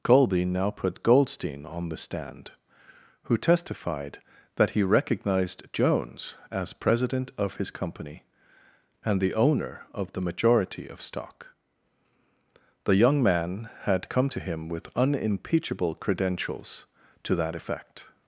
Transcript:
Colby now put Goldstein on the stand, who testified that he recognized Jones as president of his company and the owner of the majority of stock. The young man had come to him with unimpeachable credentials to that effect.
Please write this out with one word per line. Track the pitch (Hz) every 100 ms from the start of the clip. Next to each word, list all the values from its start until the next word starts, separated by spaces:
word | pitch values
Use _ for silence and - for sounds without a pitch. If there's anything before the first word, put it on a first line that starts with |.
Colby | - 131 120 92
now | 90 92 98
put | - 92 90
Goldstein | - 131 131 - 82 69
on | 76 85 85
the | 80
stand, | - 87 69 64 - _ _ _ - - _ _
who | - 120
testified | - 170 - - - 73 71 - _ - _
that | - 104
he | 110
recognized | 95 113 - 110 101 95 92 - -
Jones | - 135 127 60 - - - -
as | 101 90
president | - - 117 123 131 127 -
of | 101 -
his | 98
company | - 90 - 76 87 _ _ _ _ _ _ _ _
and | 117 98
the | 92
owner | - 131 131 65 - -
of | 110 95
the | -
majority | 90 87 113 120 95 - 71
of | -
stock. | - - - _ - _ _ _ _ _ _ _ _ _ _ _ _ _
The | -
young | 98 120 147
man | 113 87 85 98 113 -
had | - 92 -
come | 127 139
to | 95
him | 82 80 80
with | 82 - -
unimpeachable | 131 143 107 101 - 165 - 95 87
credentials | 80 - 92 95 90 - 69 - - - _ _ _
to | -
that | 85 80 80
effect. | - 78 - - - _